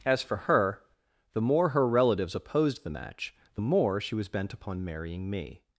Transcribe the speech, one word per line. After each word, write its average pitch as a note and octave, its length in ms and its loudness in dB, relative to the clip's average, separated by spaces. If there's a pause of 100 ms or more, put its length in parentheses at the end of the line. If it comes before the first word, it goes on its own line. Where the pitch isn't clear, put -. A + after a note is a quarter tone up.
As C3 180 2
for - 140 -4
her, G2+ 460 2 (500)
the A2 80 0
more D3 280 4
her C3 180 4
relatives A#2 480 2
opposed D3 480 0
the E2+ 60 -8
match, - 460 -10 (200)
the G2+ 80 -4
more A2 420 0
she - 140 -8
was G#2 120 -4
bent G2 260 -6
upon F#2 320 -8
marrying E2+ 440 -8
me. F#2 360 -8 (140)